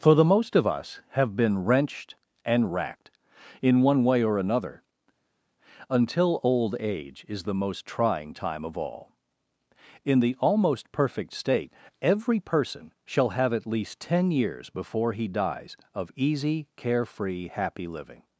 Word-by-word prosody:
For 155 0 +9
the 160 +1 +8
most 200 +7 +4
of - - +6
us 405 - -3
have 130 -6 +1
been 105 -4 +2
wrenched 130 +7 +1 0.3
and 120 0 +2
racked, - - -5 0.5
in 125 -1 +6
one 140 -1 +5
way 125 -1 +4
or 105 -2 +2
another, 110 +6 -2 1.1
until 135 +8 +2
old 125 -4 +2
age 75 -11 -6
is 105 -3 -7
the 100 - -3
most 95 -1 -3
trying 110 -10 -1
time 80 0 -6
of 80 - -9
all. - - -8 0.9
In 135 -2 +4
the 120 +1 +2
Almost 185 - +2
Perfect - - -2
State - - -1 0.3
every 220 +5 +2
person 160 - -2
shall - - +2
have 130 -1 +1
at 115 -1 -3
least 110 -2 -4
ten 175 +2 +1
years 125 - -2
before 115 +1 -2
he 110 +1 -4
dies 95 - -4 0.2
of - - -6
easy, 150 +2 0
carefree, 105 -7 -3
happy - - -5
living 85 -1 -12
120 Hz, 150 wpm, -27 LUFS, 105-145 Hz, 1.1 s, For